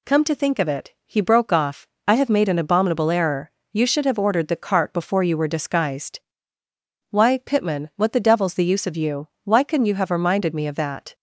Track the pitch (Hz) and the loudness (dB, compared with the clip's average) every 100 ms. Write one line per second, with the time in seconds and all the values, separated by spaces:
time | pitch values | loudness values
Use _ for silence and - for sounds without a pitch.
0 | - 285 302 294 277 269 156 143 - _ | 2 0 2 0 0 0 -2 -4 -8 _
1 | _ 214 190 233 233 170 143 - _ _ | _ -2 2 2 4 0 0 -8 _ _
2 | - 240 247 208 208 170 156 180 190 156 | 0 2 2 2 2 0 2 2 2 0
3 | 156 175 160 139 151 _ _ 202 240 311 | 0 0 0 -2 -8 _ _ -2 0 0
4 | 269 214 202 180 160 170 - 185 151 175 | 0 0 0 0 -2 -4 0 0 0 -4
5 | - 190 180 160 156 160 - 170 151 139 | -2 0 0 0 -2 -4 -2 -2 -2 -6
6 | - - _ _ _ _ _ _ _ _ | -12 -18 _ _ _ _ _ _ _ _
7 | _ 202 233 262 - 285 175 147 151 - | _ 2 2 2 -2 -2 -2 -4 -6 -2
8 | 220 247 214 220 190 - 180 196 175 160 | 0 2 4 2 2 0 0 0 -2 -4
9 | 156 143 147 _ - 226 285 302 214 196 | -2 -4 -8 _ 0 2 2 0 0 0
10 | 190 175 175 196 180 151 151 143 143 139 | -2 0 0 0 -2 -2 -6 -4 -6 -6
11 | - - | -14 -20